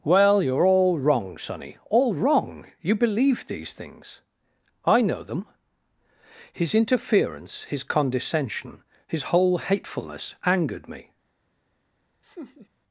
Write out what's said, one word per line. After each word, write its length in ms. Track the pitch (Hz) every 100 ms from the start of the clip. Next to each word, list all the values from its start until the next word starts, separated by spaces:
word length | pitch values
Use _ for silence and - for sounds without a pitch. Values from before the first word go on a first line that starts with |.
Well, 380 | - 185 202 202
you're 240 | 143 131
all 320 | 185 190 185 165
wrong, 400 | 135 127 95 85
sonny. 400 | - 85 71 - _
All 240 | 233 262
wrong! 500 | 156 240 285 - 78 - _
You 140 | 160
believe 500 | 214 233 208 277 247
these 260 | - 85 80
things. 500 | - 80 64 - - _ _ _ _ _ _
I 180 | - 226
know 200 | 214 95
them!" 240 | - 131 214 _ _ _ _ _ _ _ _ - -
His 220 | - 165
interference, 920 | 214 220 254 - 196 107 73 87 - -
his 140 | 139
condescension, 1000 | - 151 139 127 - 156 131 - - - _ _ _
his 220 | 160 -
whole 300 | 175 185 180
hatefulness 760 | - 202 - - 78 73 - -
angered 460 | 180 185 147 95 -
me. 220 | 73 - _ _ _ _ _ _ _ _ _ _ _ _ 381 285 294 - _ _